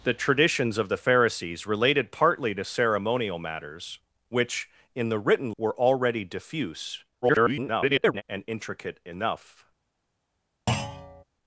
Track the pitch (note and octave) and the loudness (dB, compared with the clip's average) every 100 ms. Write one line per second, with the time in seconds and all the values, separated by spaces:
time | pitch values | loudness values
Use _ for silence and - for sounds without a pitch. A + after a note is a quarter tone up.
0 | B2 A#2 - C3+ D#3+ - A#2+ G#2+ G2 G2+ | -2 0 0 4 4 4 0 0 0 0
1 | - B2+ A2+ - F2 E2+ G2+ G#2+ B2 C#3+ | 4 6 4 2 -8 -8 -4 2 2 2
2 | A2+ - D#3+ E3 A#2+ G2 F#2 - A#2 G#2 | -2 2 2 4 -2 -4 -4 0 2 2
3 | G#2 B2 G#2+ E2+ E2 D#2+ D2+ D#2 - - | 0 0 -2 -4 -6 -8 -10 -14 -16 -18
4 | _ _ _ A#2+ A#2+ - - _ _ B2+ | _ _ _ 0 0 -2 -8 _ _ -4
5 | A#2 A2 A2 G#3 B2+ G#2 A2 - B2+ C3 | -2 0 2 2 0 -2 -4 2 2 4
6 | B2 A#2 F#2 F#2+ - D#3+ G2+ D2+ - - | 2 -2 -6 -10 -8 -6 -6 -6 -12 -14
7 | _ _ B2 A2 A#2 D3 C3 A2 C#3 C#3 | _ _ 2 4 4 2 -2 0 2 2
8 | G3+ G2+ - G2 G#2 A2 - F#2+ F#2 E2 | 2 0 -8 -10 -6 -8 -8 -8 -10 -10
9 | F2+ F2 A2 D#2 - _ _ _ _ _ | -14 -4 -4 -4 -10 _ _ _ _ _
10 | _ _ _ _ _ _ - - - - | _ _ _ _ _ _ -2 -2 -4 -12
11 | - - _ _ | -18 -20 _ _